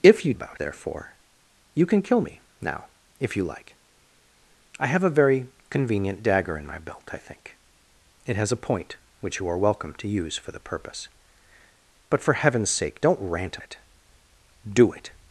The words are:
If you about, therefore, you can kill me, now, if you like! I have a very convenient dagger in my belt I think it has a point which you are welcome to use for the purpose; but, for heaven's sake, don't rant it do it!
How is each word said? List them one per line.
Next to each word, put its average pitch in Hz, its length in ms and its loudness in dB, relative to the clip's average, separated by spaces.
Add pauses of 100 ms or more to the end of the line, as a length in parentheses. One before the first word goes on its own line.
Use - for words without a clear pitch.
If 214 220 8
you 143 80 2
about, - 260 -8
therefore, - 600 -10 (580)
you 170 100 4
can 202 160 2
kill 233 200 2
me, - 240 -6 (180)
now, 73 240 -6 (340)
if - 160 -4
you 98 80 0
like! - 320 -10 (1040)
I 131 60 -2
have 180 180 0
a 185 60 2
very 135 380 4 (220)
convenient 104 540 -2
dagger 95 340 2
in 73 80 -10
my 73 120 -12
belt - 340 -16
I - 60 -10
think - 400 -20 (680)
it 113 120 -2
has 107 140 0
a 120 60 0
point - 380 -4 (240)
which 95 200 -8
you 95 100 -4
are 87 80 -2
welcome 92 400 0
to 104 100 -10
use 90 300 -4
for - 140 -12
the - 80 -16
purpose; - 500 -12 (1000)
but, 147 120 2
for 147 120 2
heaven's 120 360 2
sake, - 320 -4
don't 165 180 4
rant 90 420 -6
it - 160 -18 (960)
do 107 200 6
it! - 200 -18 (200)